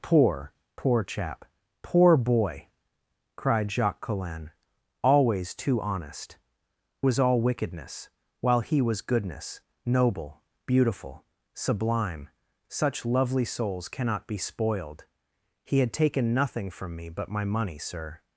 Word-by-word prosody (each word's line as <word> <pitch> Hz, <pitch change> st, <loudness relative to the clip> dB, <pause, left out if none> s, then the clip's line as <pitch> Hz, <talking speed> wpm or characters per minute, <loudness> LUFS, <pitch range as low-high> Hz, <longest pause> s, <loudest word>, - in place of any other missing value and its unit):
"Poor, 105 Hz, -, +4 dB, 0.2 s
poor 120 Hz, -4 st, +2 dB
chap! -, -, -6 dB, 0.4 s
poor 175 Hz, -2 st, +7 dB
boy!" 115 Hz, -, +1 dB, 0.7 s
cried 105 Hz, -2 st, +1 dB
Jacques 105 Hz, -1 st, 0 dB
Collin. 85 Hz, -7 st, -5 dB, 0.5 s
"Always 120 Hz, -10 st, +4 dB
too 130 Hz, -4 st, 0 dB
honest! 95 Hz, -8 st, -6 dB, 0.6 s
was 135 Hz, -2 st, +2 dB
all 125 Hz, -2 st, +4 dB
wickedness, 115 Hz, -, -4 dB, 0.3 s
while 125 Hz, -1 st, +4 dB
he 145 Hz, +4 st, +1 dB
was 115 Hz, -4 st, 0 dB
goodness 100 Hz, -, -3 dB, 0.3 s
noble, 120 Hz, -, +1 dB, 0.2 s
beautiful, 115 Hz, -, +1 dB, 0.3 s
sublime! 105 Hz, -9 st, -1 dB, 0.4 s
Such -, -, -1 dB
lovely 130 Hz, +1 st, +2 dB
souls 95 Hz, -7 st, -4 dB
cannot 115 Hz, -2 st, -3 dB
be 105 Hz, -, -5 dB
spoiled. 95 Hz, -8 st, -3 dB, 0.6 s
He 135 Hz, -, +1 dB
had 125 Hz, -4 st, +3 dB
taken 135 Hz, -7 st, +2 dB
nothing 125 Hz, -7 st, -1 dB
from 90 Hz, -1 st, -9 dB
me 85 Hz, 0 st, -10 dB
but 85 Hz, -, -7 dB
my 105 Hz, 0 st, -2 dB
money, 100 Hz, -6 st, -2 dB
sir." 80 Hz, 0 st, -8 dB
110 Hz, 120 wpm, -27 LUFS, 90-125 Hz, 0.7 s, poor